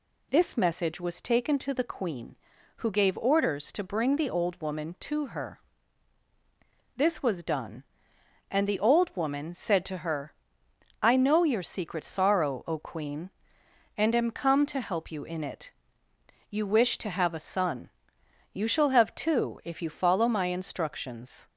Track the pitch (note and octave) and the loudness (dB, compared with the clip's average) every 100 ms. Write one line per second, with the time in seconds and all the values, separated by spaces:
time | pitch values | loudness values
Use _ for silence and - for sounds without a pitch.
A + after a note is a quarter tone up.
0 | _ _ _ D4 F4 - F3+ - E3 - | _ _ _ 2 2 2 0 2 -4 -2
1 | F3 - - A#3+ A#3+ C#4+ - C4 B3 - | -6 -6 0 0 2 -2 0 -2 -4 -4
2 | F3+ C3+ A#2+ - _ _ _ _ A3+ F#3+ | -4 -4 -10 -16 _ _ _ _ -2 2
3 | G3 F3+ B3 D#4+ A#3 C#3+ - - F#3 G#3 | 2 2 2 4 2 -2 -6 -8 -4 0
4 | B3 C#4+ D4 F3 F3 - D#3 D3+ D#3 F3+ | 0 0 0 0 -2 -2 -4 -4 -6 -10
5 | - D4+ C4+ D#3+ B2+ - _ _ _ _ | -6 -4 -4 -6 -8 -10 _ _ _ _
6 | _ _ _ _ _ _ _ _ _ - | _ _ _ _ _ _ _ _ _ 0
7 | D#4 - B3+ F3+ E3+ C#3+ G#2+ A#2 - _ | 0 2 -2 0 -2 -4 -4 -12 -18 _
8 | _ _ _ _ _ G3 G3+ G#3 A3 D#4+ | _ _ _ _ _ 0 0 2 4 4
9 | F4+ - D#3 C#3+ D#3 F3 - G3 F3+ F#3 | 4 -2 -4 -4 -8 -10 0 0 0 -6
10 | E3 D3 D3 _ _ _ _ _ _ _ | -2 -4 -6 _ _ _ _ _ _ _
11 | G#3+ B3+ C4 D#4+ E4+ A3+ - - E3+ E3 | 2 4 6 4 4 0 -2 -6 -4 -6
12 | - - F#3+ G3+ D3 C3 - D#3+ - E3 | -6 0 2 4 2 -2 -4 -6 -6 -6
13 | D3 C#3+ F#3 _ _ _ _ _ _ - | -6 -6 -8 _ _ _ _ _ _ 0
14 | G#3+ A#3 A#3 - C4+ C#4 C#4+ C4+ A3 E3 | 2 2 0 -2 2 2 2 -2 -4 -6
15 | - D#3 - D#3+ D3 - - _ _ _ | -4 -10 -6 -6 -6 -8 -14 _ _ _
16 | _ _ _ _ _ G#3 G3+ G#3+ A#3+ - | _ _ _ _ _ -6 2 4 4 0
17 | G#3 F3 F3+ D#3+ - - F3+ B2+ E2+ _ | -4 0 0 0 -6 -2 -2 -2 -10 _
18 | _ _ _ _ _ F3 A3 - D4 B3+ | _ _ _ _ _ -4 0 2 4 6
19 | G#3+ - D#4+ C#4+ C3 F#2 - E3 E3 - | 4 0 0 2 0 -4 -10 -6 -6 0
20 | F3+ F#3+ A#3+ A3 F3+ F3+ F#3 - D#3 - | 2 4 2 2 0 -2 -6 -4 -4 -4
21 | C#3 A#2 B2 - - | -10 -10 -12 -16 -18